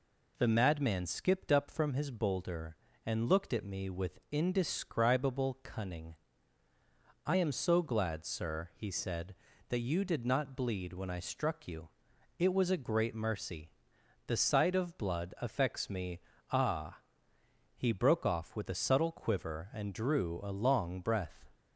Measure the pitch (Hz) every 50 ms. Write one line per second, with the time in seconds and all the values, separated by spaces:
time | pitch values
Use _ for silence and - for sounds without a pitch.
0 | _ _ _ _ _ _ _ _ 127 113 110 113 120 139 156 147 143 117 98 92
1 | 90 - - - _ 175 190 185 - - 143 143 - - - - 156 151 127 135
2 | 147 143 123 104 113 101 95 92 - 95 85 80 80 82 80 _ _ _ _ _
3 | _ 113 110 113 113 123 175 196 - - 127 101 85 98 95 95 98 95 92 90
4 | 95 87 - - _ _ - 147 165 180 175 190 175 - - - - _ - -
5 | 113 120 127 127 131 135 123 139 135 135 127 _ _ - - - 104 92 87 82
6 | 80 80 80 _ _ _ _ _ _ _ _ _ _ _ _ _ _ _ _ _
7 | _ - - _ _ 135 160 190 175 156 135 - - - 170 180 170 143 123 107
8 | 95 85 78 78 - - - - 95 80 78 78 82 - _ - 107 101 90 -
9 | - 95 87 85 85 90 92 _ _ - - - - _ 123 123 117 120 151 185
10 | 196 180 175 131 117 123 131 143 147 131 131 - 127 120 110 95 90 85 92 90
11 | 95 92 90 87 - - - - - 156 160 _ - - 82 80 80 - _ _
12 | _ _ _ _ - _ _ - 165 185 185 190 185 175 190 160 123 - 107 110
13 | 110 117 - 110 110 113 110 - - - 90 78 78 - _ _ _ _ _ _
14 | _ _ _ _ _ - 113 110 - - - 139 156 180 175 185 180 175 - -
15 | 107 95 87 85 87 90 - - - 113 - - 135 127 - - - - 101 92
16 | 90 90 87 - _ - _ _ _ _ - 131 131 110 87 78 78 80 - -
17 | _ _ _ _ _ _ _ _ _ _ _ _ _ _ _ _ - 120 107 92
18 | 123 135 170 - - 107 87 82 80 - - 110 98 - 90 - - - - 135
19 | 160 165 - - - - 104 92 - 85 78 78 87 101 - 110 104 101 95 -
20 | 110 135 156 131 92 85 85 - - 101 98 98 110 131 139 113 90 87 90 90
21 | 90 - 113 104 85 - - - - - _ _ _ _ _